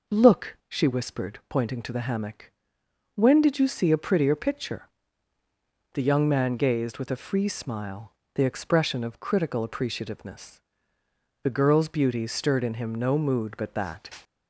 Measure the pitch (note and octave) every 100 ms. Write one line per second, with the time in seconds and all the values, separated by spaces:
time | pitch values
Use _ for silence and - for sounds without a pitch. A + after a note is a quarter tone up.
0 | _ G#3 A#3+ - - - _ - D3 B2
1 | - - G2 - _ C#3 A2+ A#2+ A2+ A#2+
2 | A#2 A#2 G#2+ - - _ _ _ _ _
3 | _ - A3+ D4+ D4 C4+ C4+ - E3+ D#3
4 | - F3 C#3 D3+ - C#4 - A2 - _
5 | _ _ _ _ _ _ _ _ _ -
6 | C3 C#3+ D3 C#3 B2+ A#2+ C3+ A#2 A#2 -
7 | C3+ C3 - G3 G3+ - - A2 G2+ G2
8 | A2+ _ _ - C3 - - E3 D3+ B2
9 | A#2 - - G3 E3 B2 A2+ - B2 -
10 | G#2+ G#2 G2+ - - - _ _ _ _
11 | _ _ _ _ C3+ A#2+ C#3 D3+ D#3+ D#3
12 | C3 A#2+ A2+ - D3+ C3 B2 A2+ A#2 A2+
13 | B2 D3 D3 C3 A2 - G#2+ A2 F#2 E2
14 | - - _ _